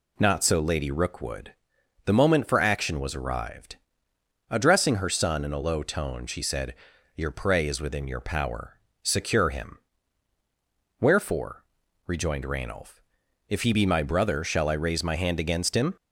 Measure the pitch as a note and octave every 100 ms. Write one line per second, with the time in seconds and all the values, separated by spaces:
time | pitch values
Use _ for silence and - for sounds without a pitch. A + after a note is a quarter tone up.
0 | _ _ G#2+ E2 - F2 D#2 D#2+ D2 C#2+
1 | F2 - A#1+ G#1 - _ _ _ _ _
2 | - G#2+ D3+ D#3 - A#2 G#2 G2+ - D2+
3 | C2+ C2+ C2 B1+ A1 B1+ - - _ _
4 | _ _ _ _ _ A#2 C3+ G3 - G#2
5 | F#2 - F2+ D#2 C#2+ C#2+ D#2 D#2+ D2 -
6 | C#2 A#1+ B1 - - C#2 B1+ - - _
7 | _ - D#2 - G2+ F#2 D2 C#2 D2 D2
8 | C2+ B1+ - D#2 C2+ A#1 A#1+ _ _ _
9 | - G2+ - A3+ E3+ C2+ A1+ - _ _
10 | _ _ _ _ _ _ _ _ _ _
11 | A#2+ G3 - D#2+ A1+ - _ _ _ _
12 | - E2+ E2+ C#2+ C2+ C#2 A#1+ G1+ - -
13 | _ _ _ _ _ G2+ A#2+ G#2+ G2 E2
14 | C#2+ F2 G#2 D2 E2+ E2+ D2+ D#2 E2 E2
15 | E2+ D#2+ F2+ E2 D#2+ E2+ F2 A2+ D3+ -
16 | _